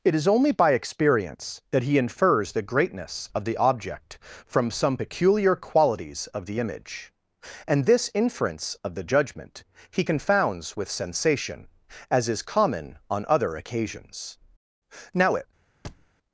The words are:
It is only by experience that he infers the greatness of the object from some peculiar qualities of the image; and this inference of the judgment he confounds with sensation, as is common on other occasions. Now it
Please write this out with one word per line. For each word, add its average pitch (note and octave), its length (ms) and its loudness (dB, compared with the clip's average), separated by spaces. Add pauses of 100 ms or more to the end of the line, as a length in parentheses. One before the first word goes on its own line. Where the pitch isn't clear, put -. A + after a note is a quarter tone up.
It E3 120 4
is D3+ 120 2
only B3+ 240 4
by E3+ 200 4
experience A2+ 960 0
that C3 140 2
he C#3 160 4
infers B2 540 2
the A2 100 -2
greatness G2+ 720 -4
of G2+ 100 -4
the A2+ 120 -2
object A2 600 0 (300)
from A#2+ 240 0
some C3+ 260 0
peculiar F#3+ 640 2
qualities G#2+ 720 0
of F#2 180 -8
the G#2+ 140 -4
image; - 560 -8 (520)
and C#3+ 200 2
this A#3 260 4
inference D#3+ 720 -2
of F#2+ 80 -6
the F#2 100 -6
judgment A#2+ 600 -2 (280)
he F#3 140 -2
confounds D#3 720 0
with G2+ 140 -6
sensation, F2+ 800 -4 (420)
as B2 180 2
is A2 140 -4
common G#2 560 -2 (100)
on G2+ 200 -2
other A2+ 260 2
occasions. - 840 -8 (760)
Now F3+ 220 2
it - 100 -6 (880)